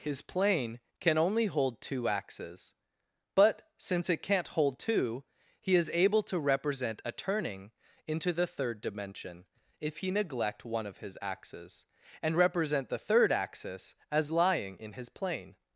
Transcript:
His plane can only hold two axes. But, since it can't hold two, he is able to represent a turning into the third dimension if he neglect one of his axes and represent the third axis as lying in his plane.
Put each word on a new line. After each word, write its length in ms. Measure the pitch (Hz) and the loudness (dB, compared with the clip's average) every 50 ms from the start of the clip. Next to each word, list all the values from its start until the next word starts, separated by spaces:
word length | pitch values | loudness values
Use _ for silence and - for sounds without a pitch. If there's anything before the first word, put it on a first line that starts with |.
His 220 | - 151 143 135 - | -4 -4 -4 -4 -6
plane 560 | - - 180 196 208 196 147 123 113 113 120 _ _ _ _ | -4 -2 0 2 2 2 2 0 -4 -6 -10 _ _ _ _
can 200 | - 170 156 156 | 2 4 4 6
only 260 | 160 185 214 226 226 | 4 4 4 2 2
hold 340 | 196 139 147 135 131 117 _ | 2 2 2 2 2 0 _
two 280 | - - 143 127 120 | -6 -4 -2 0 0
axes. 680 | 110 104 98 - - - - 92 85 87 - - - _ _ _ _ _ _ _ _ _ _ _ _ _ | 0 0 0 -4 -8 -10 -8 -8 -8 -8 -12 -14 -14 _ _ _ _ _ _ _ _ _ _ _ _ _
But, 260 | 190 196 220 - - _ _ _ | 6 6 6 4 -2 _ _ _
since 320 | _ - - 185 175 175 - | _ -2 0 0 0 2 0
it 140 | 170 - - | -2 -2 0
can't 240 | - 202 185 - | 0 0 0 0
hold 340 | - - 160 147 139 127 - | -2 2 2 2 2 2 -2
two, 460 | - - 226 196 135 113 113 135 - _ _ _ _ _ _ _ | -2 0 2 2 2 0 -2 -6 -10 _ _ _ _ _ _ _
he 160 | _ 190 185 | _ 2 2
is 160 | 175 165 160 - | 2 2 2 2
able 300 | 170 180 202 196 214 208 | 2 2 4 4 2 0
to 160 | - 196 170 | 0 -4 0
represent 640 | 143 139 135 139 - 151 139 127 127 113 110 - - | 2 2 2 2 2 -2 -2 0 -2 -4 -4 -4 -6
a 80 | 120 | -8
turning 640 | - - - - 202 220 175 117 98 95 95 110 _ _ _ _ _ _ _ | -6 -4 -2 -2 -2 0 -2 -4 -6 -8 -12 -14 _ _ _ _ _ _ _
into 240 | - 156 160 - 180 | -4 -4 0 0 0
the 160 | 165 165 180 | 2 0 0
third 320 | 175 - - 135 120 113 104 | -2 0 -2 -2 -2 -2 -2
dimension 680 | - 113 98 104 101 98 95 - - 92 87 87 90 _ _ _ _ _ _ _ | -4 -4 -4 -4 -6 -6 -8 -10 -10 -10 -12 -12 -18 _ _ _ _ _ _ _
if 160 | 156 151 - | -6 -6 -4
he 120 | - - 185 | -4 -4 -2
neglect 540 | 190 208 208 156 139 120 110 104 - - - | 0 0 -2 -2 -2 -2 -2 -2 -2 -4 -6
one 240 | 117 110 113 107 | -4 -4 -2 -2
of 120 | 101 95 - | -4 -8 -8
his 200 | 113 98 92 - | -10 -10 -8 -6
axes 680 | 101 98 95 - - - - 87 87 92 - - - _ _ _ _ - - - | -6 -6 -6 -6 -10 -12 -12 -12 -12 -12 -14 -16 -16 _ _ _ _ -20 -12 -4
and 160 | - 160 165 | -4 0 4
represent 540 | 165 180 180 - 175 160 143 147 139 131 - | 4 4 4 4 0 0 2 0 -2 0 -2
the 80 | 123 113 | -6 -6
third 340 | - - 208 233 233 170 | 0 4 4 6 6 6
axis 600 | 131 104 95 - - - - 98 92 95 - - - _ _ _ | 4 0 0 -2 -6 -8 -6 -6 -6 -6 -8 -10 -12 _ _ _
as 200 | 147 151 151 143 | 0 0 0 2
lying 460 | 160 165 170 190 180 135 101 95 95 | 2 2 2 2 2 0 -2 -6 -8
in 160 | - 110 107 | -10 -12 -10
his 160 | 104 127 123 - | -8 -10 -12 -12
plane. 480 | _ - 196 185 160 107 90 87 92 _ _ _ _ | _ -6 -4 -4 -4 -4 -8 -12 -18 _ _ _ _